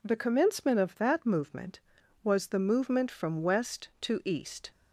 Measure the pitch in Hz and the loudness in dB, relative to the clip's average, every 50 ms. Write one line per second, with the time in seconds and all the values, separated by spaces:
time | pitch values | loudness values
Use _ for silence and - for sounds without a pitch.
0 | - 214 233 220 - 240 233 262 339 427 - - _ 285 247 208 190 180 - - | -2 -4 -4 -2 0 0 2 4 4 2 2 0 _ 2 2 2 2 0 0 -2
1 | 214 254 302 320 _ 240 196 160 143 - - - - 180 - - _ _ _ _ | 0 0 0 2 _ 0 0 0 0 -2 -8 -12 -12 -12 -14 -18 _ _ _ _
2 | _ _ _ _ _ 214 202 196 - - - 190 190 196 226 254 262 - 247 254 | _ _ _ _ _ 2 2 2 0 -2 -2 0 2 2 2 2 2 0 0 0
3 | 254 247 - - - 160 160 156 160 180 190 220 240 - - - - - _ _ | 0 -2 -4 -6 -4 -4 -2 0 2 2 2 2 0 -2 -10 -12 -14 -18 _ _
4 | - - 226 - - 190 175 139 - - - - - - _ _ _ _ | -4 -4 -4 -2 -2 -2 -4 -4 -4 -10 -14 -14 -16 -18 _ _ _ _